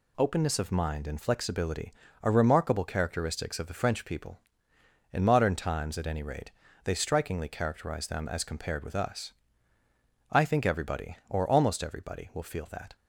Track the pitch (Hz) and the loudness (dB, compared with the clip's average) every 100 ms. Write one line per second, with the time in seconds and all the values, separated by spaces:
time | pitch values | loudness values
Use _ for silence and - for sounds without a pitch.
0 | _ - 139 165 156 - 95 90 82 76 | _ 0 2 4 2 0 0 2 2 -2
1 | 76 76 - 120 - 92 82 78 - - | -4 -4 0 0 0 -2 -2 -4 -8 -14
2 | - _ 110 110 117 147 165 104 87 98 | -20 _ 4 6 8 6 4 0 0 0
3 | 85 - 82 - - - 87 - 123 113 | 0 0 -4 -4 -6 -6 -8 0 0 0
4 | - 80 - - _ _ _ _ _ _ | -4 -8 -8 -18 _ _ _ _ _ _
5 | _ - 98 123 110 90 92 78 78 82 | _ 2 6 6 6 2 -2 -2 -4 -4
6 | 80 78 73 65 - _ - _ - 90 | -4 -4 -6 -8 -12 _ -20 _ -4 -2
7 | - 151 151 90 78 - 80 78 80 78 | 2 0 2 -4 -4 -4 -4 -4 -8 -6
8 | - 82 78 92 - 80 - 76 87 95 | -4 -4 -4 -4 -6 -6 -4 -6 -4 -4
9 | - - - _ _ _ _ _ _ _ | -4 -8 -14 _ _ _ _ _ _ _
10 | _ _ _ 135 151 151 104 80 71 71 | _ _ _ 2 2 2 2 0 -2 -6
11 | - 85 _ 95 92 143 131 - 80 - | -6 -14 _ -2 4 4 4 0 -6 -8
12 | - 87 - - 82 82 78 - - - | -10 -12 -10 -10 -8 -8 -8 -12 -14 -20